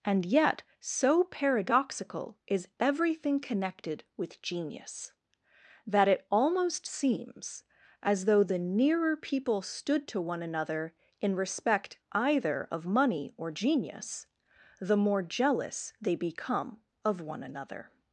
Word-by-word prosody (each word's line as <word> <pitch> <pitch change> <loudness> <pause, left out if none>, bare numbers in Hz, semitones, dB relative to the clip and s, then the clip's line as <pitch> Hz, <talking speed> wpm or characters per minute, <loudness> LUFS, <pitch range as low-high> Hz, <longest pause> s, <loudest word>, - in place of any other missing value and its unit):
And 195 -3 +2
yet, 300 - +4 0.2
so 300 +6 +4
paradoxical 250 - 0
is 195 -2 -1
everything 290 +2 +2
connected 190 - -4
with 170 - -7
genius, 175 -3 -7 0.7
that 205 -2 +5
it 190 - +3
almost 325 - +2
seems 245 -2 -3 0.4
as 200 -2 +1
though 210 -1 +7
the 185 -2 -1
nearer 295 - +3
people 260 -8 -1
stood 290 +9 -2
to 200 - -3
one 175 0 -4
another 160 -1 -4 0.3
in 200 -2 +1
respect 195 +2 0
either 280 0 +1
of 165 +1 -5
money 205 - +2
or 165 0 -6
genius, 260 - -2 0.5
the 205 +2 +2
more 205 -1 +3
jealous 245 +10 -1
they 195 -5 +1
become 210 +8 -4 0.3
of 210 -5 +1
one 155 -1 -9
another. 135 +1 -11
205 Hz, 120 wpm, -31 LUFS, 180-275 Hz, 0.7 s, though